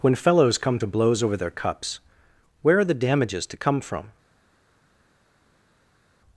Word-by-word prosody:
When 130 -1 +4
fellows 165 -8 +4
come 130 -3 -2
to 115 - -4
blows 115 +3 +1
over 110 -3 0
their 85 -3 -5
cups, - - -6 0.6
where 160 +6 +5
are 205 - +3
the 170 - +1
damages 125 - -1
to - - -14
come 140 -1 0
from? 110 - -10
125 Hz, 140 wpm, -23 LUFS, 110-140 Hz, 0.6 s, where